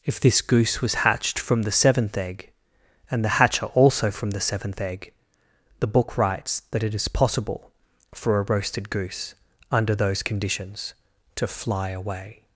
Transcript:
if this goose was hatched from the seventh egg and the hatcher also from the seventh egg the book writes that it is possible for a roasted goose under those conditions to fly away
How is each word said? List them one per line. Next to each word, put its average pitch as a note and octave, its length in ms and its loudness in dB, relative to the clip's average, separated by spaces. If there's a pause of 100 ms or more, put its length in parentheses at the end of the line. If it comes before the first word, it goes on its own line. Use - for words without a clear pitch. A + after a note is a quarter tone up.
if - 160 -4
this - 220 6
goose - 400 2
was - 240 -2
hatched - 320 2
from A#2 240 0
the G#2 100 -2
seventh B2+ 460 2
egg F#2 340 -8 (600)
and A#2 120 0
the G#2+ 140 0
hatcher - 300 4
also C3 420 4
from G#2 220 -4
the G#2 80 -4
seventh G2+ 420 -4
egg F#2 300 -8 (680)
the B2 80 0
book A#2 300 2
writes G2 540 0
that A2 120 -2
it G#2+ 120 -2
is G#2+ 120 -4
possible - 640 0 (420)
for G#2+ 280 0
a G2+ 40 0
roasted G2+ 460 -2
goose - 460 -6 (340)
under A2 260 2
those G2+ 280 0
conditions G2+ 720 -6 (400)
to - 100 -2
fly F#2+ 460 -4
away F#2+ 500 -10 (140)